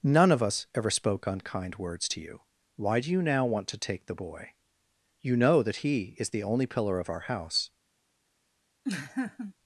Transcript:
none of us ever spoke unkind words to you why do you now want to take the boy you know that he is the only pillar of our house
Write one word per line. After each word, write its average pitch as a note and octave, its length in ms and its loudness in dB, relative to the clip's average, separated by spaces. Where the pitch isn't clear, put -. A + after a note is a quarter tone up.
none D#3+ 280 8
of B2+ 100 4
us G#2 320 0
ever A2 160 0
spoke - 380 0
unkind F#2+ 480 -6
words F2 340 -6
to - 140 -6
you - 220 -16
why A2 240 2
do D3 100 -4
you F#3 100 2
now C#3 240 2
want G#2+ 220 -2
to - 100 -8
take - 280 -6
the - 100 -6
boy E2 360 -12
you B2 160 0
know C3 260 6
that G#2+ 160 -2
he B2+ 400 -2
is - 120 -4
the G#2 140 -4
only A#2 220 0
pillar G2+ 360 -2
of - 80 -6
our E2 220 -6
house E2+ 400 -4